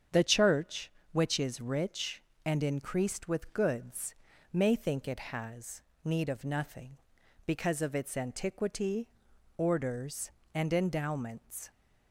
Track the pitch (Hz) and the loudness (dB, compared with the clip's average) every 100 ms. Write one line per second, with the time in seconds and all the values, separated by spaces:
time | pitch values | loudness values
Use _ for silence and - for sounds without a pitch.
0 | _ 170 175 - 208 147 170 - - - | _ 4 6 6 8 6 0 -10 -12 -20
1 | - 160 160 - 135 123 120 139 185 - | -2 2 2 2 -2 -4 -4 -2 -2 -4
2 | - - _ _ 156 151 147 143 - 180 | -8 -10 _ _ 0 2 2 0 -2 0
3 | 196 - - 165 - - 196 120 123 - | 0 -2 -2 -4 -2 2 2 2 -6 -10
4 | - - - - - 170 202 233 - 139 | -10 -12 -20 -20 -4 2 4 4 2 -2
5 | 135 123 - 120 113 120 - - _ _ | -4 -6 -6 -6 -8 -12 -14 -16 _ _
6 | 156 165 147 123 139 147 147 - 131 139 | -2 0 0 -4 -2 -4 -4 -10 -16 -20
7 | _ _ _ - - 160 180 151 156 143 | _ _ _ -10 -4 0 0 0 0 -2
8 | 131 - 127 - 190 - 208 - 196 202 | -2 -4 -4 -4 -4 -2 -4 -2 -2 -2
9 | 233 _ _ - - - 165 170 131 120 | -6 _ _ -20 -18 -2 2 2 0 -4
10 | 135 - - _ _ 160 160 170 185 156 | -6 -8 -10 _ _ -2 2 2 2 0
11 | 147 151 117 113 _ - - _ _ _ | -2 -2 -4 -10 _ -14 -14 _ _ _
12 | _ | _